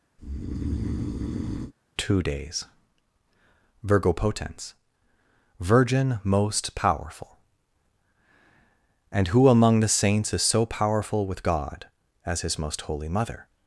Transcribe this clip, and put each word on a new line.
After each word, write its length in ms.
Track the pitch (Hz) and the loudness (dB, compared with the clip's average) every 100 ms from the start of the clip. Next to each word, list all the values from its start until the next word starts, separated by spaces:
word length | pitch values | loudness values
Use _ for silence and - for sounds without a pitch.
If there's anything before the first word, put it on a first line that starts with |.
| _ _ 65 65 - - - - - - - - - - - - - _ _ - | _ _ -10 -8 -6 -6 -4 -2 -4 -4 -6 -6 -6 -6 -6 -6 -10 _ _ -8
Two 240 | - 98 | 0 0
days. 460 | 78 71 71 - - _ _ _ _ _ _ _ _ _ _ _ | 0 -6 -8 -10 -12 _ _ _ _ _ _ _ _ _ _ _
"Virgo 300 | 95 101 90 | 2 2 4
potens:" 640 | 85 107 - - - - _ _ _ _ _ _ _ _ _ | 2 -2 -2 -10 -12 -18 _ _ _ _ _ _ _ _ _
Virgin 600 | 85 117 123 131 131 113 | 2 4 4 2 0 -2
most 520 | 98 98 104 - - | 2 2 2 -2 -6
powerful. 640 | - 101 73 76 - - _ _ _ _ _ _ _ _ _ _ _ _ _ _ _ _ _ _ | -2 0 0 -6 -14 -18 _ _ _ _ _ _ _ _ _ _ _ _ _ _ _ _ _ _
And 180 | 101 90 | 0 4
who 180 | 117 131 | 6 8
among 320 | 117 113 113 | 8 6 6
the 100 | 110 | 4
saints 440 | - 101 104 107 | 2 2 2 0
is 100 | - | -2
so 220 | - 110 | 0 0
powerful 600 | 113 - 107 107 101 107 | 0 -2 0 0 -2 -4
with 200 | 95 90 | -4 -4
God 440 | 98 80 71 78 - _ _ _ | -2 -2 -4 -12 -18 _ _ _
as 160 | - 85 | -6 -4
his 160 | 85 - | -4 -6
most 260 | 78 - | -6 -8
holy 260 | - 76 78 | -6 -6 -4
mother 380 | 92 117 62 - _ | -4 -4 -8 -18 _